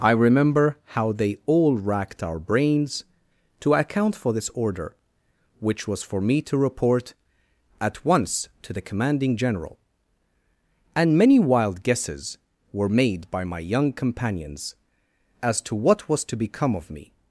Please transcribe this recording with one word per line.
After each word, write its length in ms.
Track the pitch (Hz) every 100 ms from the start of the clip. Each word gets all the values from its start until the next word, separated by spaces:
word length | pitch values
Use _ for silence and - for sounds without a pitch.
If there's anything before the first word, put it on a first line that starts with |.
I 80 | 107
remember 640 | 117 120 131 147 147 151 147
how 260 | _ - 110
they 260 | 107 104 101
all 320 | - 160 156 120
racked 460 | 98 101 98 -
our 160 | 87 82
brains 640 | 82 113 147 147 147 - - _ _ _ _ _
to 160 | 147
account 400 | 151 147 202 214
for 180 | 208 127
this 160 | 110 -
order, 460 | - 110 85 78 _ _ _ _ _ _ _
which 280 | 107 107 -
was 140 | 98
for 180 | - 98
me 220 | 101 143
to 160 | - 139
report 560 | 135 - 123 123 123 _ _ _ _ _ _ _
"at 240 | 107 -
once 460 | 143 175 98 - - _
to 100 | -
the 80 | 95
commanding 560 | - 101 131 143 135 113
general," 400 | 123 95 78 - _ _ _ _ _ _ _ _ _ _ _
and 240 | 156 165 156
many 180 | 240 269
wild 460 | 156 123 107 92
guesses 560 | 123 120 - 73 - - _ _ _
were 160 | 101 101
made 400 | 113 131 90 82
by 140 | 92
my 160 | 90 85
young 340 | 85 120 147
companions 800 | - 131 117 120 92 73 73 - - _ _ _ _ _ _
as 180 | 120 110
to 140 | -
what 340 | 107 135 208 -
was 160 | 151
to 100 | -
become 400 | 113 107 - 143
of 140 | 95 -
me. 240 | 76 69 _ _